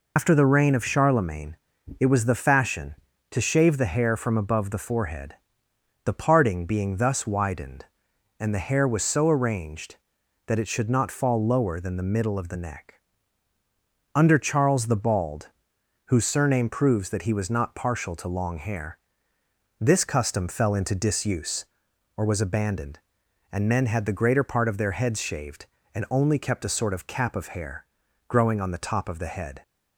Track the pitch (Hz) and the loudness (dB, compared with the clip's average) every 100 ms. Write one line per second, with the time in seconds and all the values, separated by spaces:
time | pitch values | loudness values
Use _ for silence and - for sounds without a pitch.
0 | _ 156 - 151 139 143 143 131 - 147 | _ 0 4 6 6 6 4 2 0 2
1 | 139 123 87 76 76 80 _ _ - - | 4 2 0 -6 -10 -14 _ _ -20 0
2 | 131 131 110 117 - 139 127 - 71 - | 4 4 2 0 4 4 2 -6 -10 -14
3 | _ _ _ 123 - 160 165 143 113 117 | _ _ _ -4 0 4 4 4 -2 0
4 | 117 113 120 110 101 110 98 101 - 117 | 0 0 0 -2 0 -2 -2 -8 -4 -4
5 | 92 76 69 - _ _ _ _ _ _ | -4 -6 -12 -16 _ _ _ _ _ _
6 | - - - 160 123 87 85 107 98 95 | -6 -4 4 4 4 0 -2 -2 -2 0
7 | 123 135 - 101 98 82 67 65 - _ | 0 0 -4 -2 -2 -4 -10 -14 -20 _
8 | _ _ _ _ 107 101 - 135 139 110 | _ _ _ _ -4 -4 -2 0 0 0
9 | - 147 160 147 123 101 78 78 - - | -2 0 2 2 0 -2 -8 -12 -16 -20
10 | _ _ _ _ - 113 104 - 110 131 | _ _ _ _ -4 -2 -2 -2 0 0
11 | 110 - 131 117 110 127 104 85 92 90 | -2 -2 0 2 2 0 0 -4 -6 -4
12 | 92 110 110 101 85 92 85 71 - _ | -2 0 0 -4 -6 -8 -10 -12 -20 _
13 | _ _ _ _ _ _ _ _ _ _ | _ _ _ _ _ _ _ _ _ _
14 | _ 143 160 156 - 147 139 135 113 110 | _ 4 6 6 4 2 2 2 2 0
15 | 113 104 80 76 - _ _ _ _ _ | 2 0 0 -8 -14 _ _ _ _ _
16 | _ 123 - 147 143 131 117 - 127 113 | _ 2 2 0 2 2 0 2 2 2
17 | 95 101 117 104 92 117 117 - 123 120 | 0 -4 -2 -2 -2 -2 -2 -4 -4 -4
18 | - 85 90 90 90 82 80 98 78 - | -6 -6 -6 -4 -4 -6 -8 -8 -10 -14
19 | _ _ _ _ _ _ _ _ 113 185 | _ _ _ _ _ _ _ _ 4 4
20 | - 135 110 104 87 - 110 101 92 95 | 2 0 0 -2 -4 0 0 2 0 0
21 | 110 - 104 85 - - - _ _ _ | 0 0 -2 -4 -4 -8 -10 _ _ _
22 | _ - 107 104 98 107 107 90 71 76 | _ -4 0 0 0 0 -2 -4 -8 -16
23 | _ _ _ _ _ 98 104 123 127 117 | _ _ _ _ _ -2 2 2 2 0
24 | 107 98 113 135 127 120 113 101 104 87 | 0 0 2 2 2 0 0 0 -4 0
25 | 123 107 - 80 73 - - _ _ 107 | -2 -2 -6 -8 -10 -14 -20 _ _ -8
26 | 101 131 143 151 - 123 101 - 110 90 | -2 0 2 0 -2 -4 -4 -2 -2 -4
27 | - - 120 101 - 90 73 67 _ _ | -6 -4 -2 -4 -8 -10 -10 -12 _ _
28 | _ _ _ 123 113 110 95 87 - 104 | _ _ _ 2 4 0 -2 -6 -4 -4
29 | - 82 85 - 78 67 _ _ _ | -4 -8 -8 -8 -10 -12 _ _ _